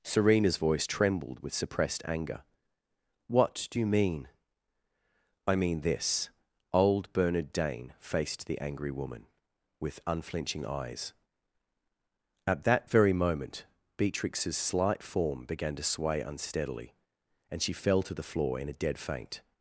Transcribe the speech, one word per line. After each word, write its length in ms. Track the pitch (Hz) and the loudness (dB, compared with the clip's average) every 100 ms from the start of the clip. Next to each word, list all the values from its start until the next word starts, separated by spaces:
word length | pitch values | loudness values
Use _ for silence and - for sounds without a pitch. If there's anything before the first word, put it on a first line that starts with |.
Serena's 540 | - 110 104 110 101 - | 2 6 8 8 6 4
voice 300 | 80 76 - | 2 2 0
trembled 540 | - 101 95 64 64 | 2 2 2 -4 -8
with 120 | 71 | -8
suppressed 480 | - - - 78 - - | -6 -4 0 0 -2 -4
anger. 360 | 80 80 - - _ _ _ _ _ _ _ - | -4 -4 -8 -12 _ _ _ _ _ _ _ 0
"What 400 | 123 117 - - | 4 4 0 -6
do 100 | 120 | 0
you 80 | |
mean?" 440 | 110 104 98 78 65 _ _ _ _ _ _ _ _ _ _ _ | 4 4 4 0 -8 _ _ _ _ _ _ _ _ _ _ _
"I 100 | - | 0
mean 260 | 95 90 82 | 2 2 2
this!" 480 | 78 71 - - - _ _ _ _ | 0 0 -2 -4 -6 _ _ _ _
Old 380 | 90 98 101 95 | 4 4 4 0
Bernard 380 | - 87 87 73 | 0 2 0 -2
Dane 420 | 87 78 58 64 - | -2 -2 -4 -12 -16
faced 460 | - 85 76 - | -4 -2 -2 -6
the 140 | - - | -6 -4
angry 320 | 73 69 71 | -4 -4 -6
woman 360 | 67 67 57 50 _ _ _ _ _ | -4 -8 -10 -16 _ _ _ _ _
with 200 | 78 - - | -6 -4 -4
unflinching 580 | 82 - 85 76 78 | -4 -4 -6 -4 -6
eyes. 480 | 58 69 62 62 - _ _ _ _ _ _ _ _ _ _ _ _ _ - | -6 -6 -6 -10 -12 _ _ _ _ _ _ _ _ _ _ _ _ _ -2
At 160 | 73 | 0
that 280 | 113 123 - | 2 2 4
very 240 | 113 101 | 6 6
moment 520 | 92 87 78 67 - - _ _ - | 4 2 0 -6 -12 -16 _ _ -2
Beatrix's 600 | 101 - 98 - 90 80 | -2 0 -4 -4 -4 -4
slight 460 | - 90 95 - | -2 0 0 0
form 420 | - 95 80 67 | -4 -2 0 -2
began 300 | 64 82 78 71 | -8 -4 -4 -2
to 60 | |
sway 380 | 73 - 80 78 | -4 -2 0 -2
unsteadily, 760 | 67 73 - 78 69 58 60 _ _ _ _ _ _ | -4 -8 -6 -4 -4 -6 -10 _ _ _ _ _ _
and 120 | 87 | -6
she 100 | - | -4
fell 300 | 87 101 95 | 0 2 2
to 120 | 92 | 2
the 140 | 85 - | -8 -6
floor 300 | 82 69 64 | -2 0 -2
in 100 | 71 | -6
a 100 | 69 | -4
dead 200 | 82 69 | -4 -2
faint. 420 | - 67 50 - _ _ | -6 -6 -8 -14 _ _